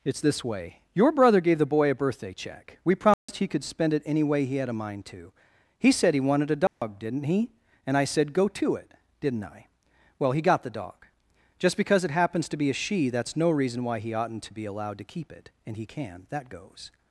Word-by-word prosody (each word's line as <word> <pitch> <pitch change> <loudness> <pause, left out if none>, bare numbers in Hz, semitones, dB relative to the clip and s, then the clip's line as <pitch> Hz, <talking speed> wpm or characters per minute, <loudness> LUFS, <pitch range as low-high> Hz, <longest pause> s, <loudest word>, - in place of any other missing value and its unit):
It's 135 -3 -3
this 145 -3 +1
way: 100 -8 -8
Your 235 - +6
brother 250 -9 +7
gave 170 -2 +3
the 150 - +4
boy 150 0 +4
a - - -1
birthday 125 -8 -4
check. 90 - -14
We 180 +3 +4
promised 210 +2 +2
he 195 - -1
could 160 -6 -4
spend 160 +3 -1
it 150 - +1
any 155 0 0
way 145 -1 +1
he 135 +1 -4
had 135 -2 -2
a - - -4
mind 105 -3 -8
to. 90 -2 -17 0.5
He 255 +5 +7
said 175 - +3
he - - +3
wanted 145 +2 +1
a 155 - +2
dog, 120 - -2
didn't 120 +7 -6
he? 200 - 0 0.3
And 135 - -1
I 140 0 +4
said, 145 +1 0
'Go 190 +5 +4
to 255 +10 -1
it!' - - -10 0.3
didn't 120 -7 -3
I? 85 - -18 0.5
Well, - - +1
he - - 0
got - - +4
the - - -9
dog. - - -12 0.5
Just 180 -1 +2
because 200 -2 +3
it 185 - -1
happens 175 -3 0
to 165 - -6
be 145 -2 +1
a - - -5
she, 145 - -1
that's 120 -1 -4
no 165 +2 +3
reason 130 -5 -1
why 120 -2 -3
he 115 +1 -8
oughtn't 115 -1 -4
to 90 +4 -13
be 110 - -8
allowed 105 0 -7
to 105 - -13
keep 160 +5 -12
it. - - -21 0.2
And 110 -2 -10
he 110 - -8
can. 100 - -11
That 145 -3 -7
goes." - - -17
140 Hz, 245 wpm, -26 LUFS, 115-170 Hz, 0.5 s, brother